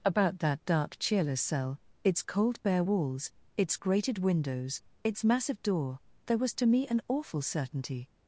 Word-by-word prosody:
About 195 -1 +3
that 150 -4 0
dark 160 -4 +1
cheerless 155 - +1
cell, 135 -2 -1 0.2
its 180 -3 +3
cold 225 +5 0
bare 185 -3 +3
walls, 155 -8 0 0.2
its 195 -6 +3
grated 200 +4 0
windows, 140 -8 0 0.2
its 220 0 -1
massive 245 +1 +3
door, 145 -10 -1 0.3
there 235 -1 +3
was 250 -1 0
to 245 - +2
me 250 +4 +5
an 235 -2 +1
awful 260 - -2
certainty. 135 -3 -4
185 Hz, 160 wpm, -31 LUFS, 140-220 Hz, 0.3 s, me